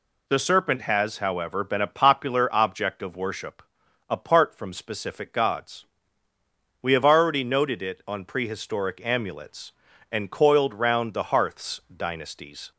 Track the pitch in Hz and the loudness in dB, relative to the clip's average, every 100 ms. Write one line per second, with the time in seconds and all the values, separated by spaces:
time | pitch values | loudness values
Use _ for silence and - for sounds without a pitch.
0 | _ _ _ 135 - 185 185 127 - 104 | _ _ _ -2 2 2 2 -4 0 0
1 | 107 - 98 90 85 95 98 101 104 - | 0 -2 -4 -2 -4 -4 -4 -2 -2 4
2 | 135 139 139 123 123 110 110 92 101 - | 4 4 0 0 2 2 2 0 -6 -4
3 | 95 87 95 92 78 - _ _ _ _ | -10 -4 -6 -6 -12 -14 _ _ _ _
4 | _ 113 - 165 151 _ 98 87 - 107 | _ -6 2 4 4 _ -12 -12 -12 -8
5 | 92 - 101 120 110 78 - - _ _ | -8 -10 -8 -2 0 -2 -10 -20 _ _
6 | _ _ _ _ _ _ _ _ 131 131 | _ _ _ _ _ _ _ _ 2 4
7 | 143 160 165 143 123 135 147 104 92 92 | 8 6 4 0 -2 0 0 -2 -6 -8
8 | - 101 92 131 113 107 - 107 95 90 | -8 -10 -6 -6 -6 -8 -6 -4 -4 -6
9 | 117 123 101 73 73 - - _ _ _ | -4 -4 -4 -10 -16 -16 -18 _ _ _
10 | _ 110 101 - 151 147 139 104 117 120 | _ -6 -6 4 4 6 2 0 0 0
11 | 113 101 - 131 90 - - - _ 85 | -2 -6 0 0 0 -6 -14 -14 _ -8
12 | 87 82 76 - 71 73 - | -8 -6 -12 -14 -16 -16 -20